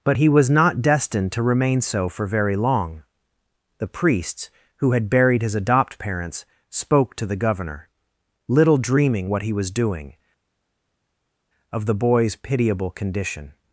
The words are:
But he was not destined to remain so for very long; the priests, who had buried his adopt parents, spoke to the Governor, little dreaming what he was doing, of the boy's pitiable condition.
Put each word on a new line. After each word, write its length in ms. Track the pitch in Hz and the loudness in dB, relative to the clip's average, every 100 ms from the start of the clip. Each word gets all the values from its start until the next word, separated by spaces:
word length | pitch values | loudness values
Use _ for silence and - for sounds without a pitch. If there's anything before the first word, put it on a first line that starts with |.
But 140 | - | 0
he 140 | 131 156 | 2 4
was 200 | 147 131 | 4 4
not 320 | 151 170 - | 4 2 2
destined 520 | 147 147 - 104 95 | 2 0 0 -2 -2
to 100 | - | -2
remain 380 | 120 123 131 131 | 0 2 2 0
so 280 | 117 107 92 | -2 -2 -4
for 160 | - 101 | -4 -4
very 280 | 107 104 | -2 0
long; 480 | 98 120 123 85 80 _ _ _ _ _ _ _ _ | 0 0 0 -2 -10 _ _ _ _ _ _ _ _
the 80 | 104 | -10
priests, 600 | - 170 104 - - - _ _ _ | -2 0 0 -4 -12 -18 _ _ _
who 160 | 135 | 0
had 160 | 123 104 | 0 2
buried 320 | 127 127 120 | 4 4 2
his 140 | 113 | 0
adopt 440 | 104 98 123 127 - | -2 2 0 0 -6
parents, 460 | 104 90 85 - - _ _ | -8 -6 -8 -10 -18 _ _
spoke 460 | - - 143 123 | -12 0 2 2
to 120 | - 104 | -4 -6
the 80 | |
Governor, 540 | 98 110 98 85 73 - _ _ _ _ _ - | -2 -2 -2 -6 -10 -18 _ _ _ _ _ 0
little 300 | 127 160 147 | 4 6 4
dreaming 540 | 120 139 143 110 92 | 2 2 2 0 -2
what 140 | 101 | -4
he 100 | 107 | -2
was 180 | 101 92 | -4 -4
doing, 440 | 110 113 85 71 - _ _ _ _ _ _ _ _ _ _ _ _ _ _ _ | -2 -2 -2 -10 -20 _ _ _ _ _ _ _ _ _ _ _ _ _ _ _
of 140 | 113 107 | -6 -2
the 100 | 101 | 0
boy's 400 | 120 120 113 - | 2 2 2 -4
pitiable 540 | - 131 117 92 92 | -6 0 0 0 -6
condition. 640 | - 101 95 92 76 71 _ _ | -6 -6 -4 -6 -10 -16 _ _